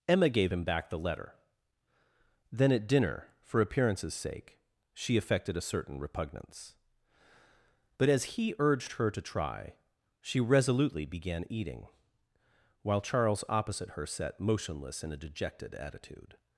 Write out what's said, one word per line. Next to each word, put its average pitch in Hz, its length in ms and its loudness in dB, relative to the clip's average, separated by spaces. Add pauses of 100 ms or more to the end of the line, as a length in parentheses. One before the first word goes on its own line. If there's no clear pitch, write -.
Emma 175 220 6
gave 98 240 4
him 87 140 0
back 82 240 -2
the 85 100 -4
letter; 82 360 -4 (1160)
then 131 220 4
at 107 140 2
dinner, 107 420 2 (120)
for - 200 0
appearance's 104 540 2
sake, - 440 -10 (360)
she - 220 0
affected 95 400 0
a 80 40 -2
certain 73 380 -6
repugnance. - 800 -10 (1200)
But 139 100 4
as 135 160 4
he 220 340 -4
urged 143 340 0
her 110 180 0
to - 100 -6
try, 62 540 -6 (460)
she - 200 -2
resolutely 127 640 4
began 85 440 -4
eating, 71 400 -8 (920)
while 104 180 2
Charles 110 480 2
opposite - 420 -2
her 73 160 -8
sat - 340 -6
motionless 85 600 -2
in 80 100 -6
a 73 40 -8
dejected 73 580 -8
attitude. - 640 -14 (200)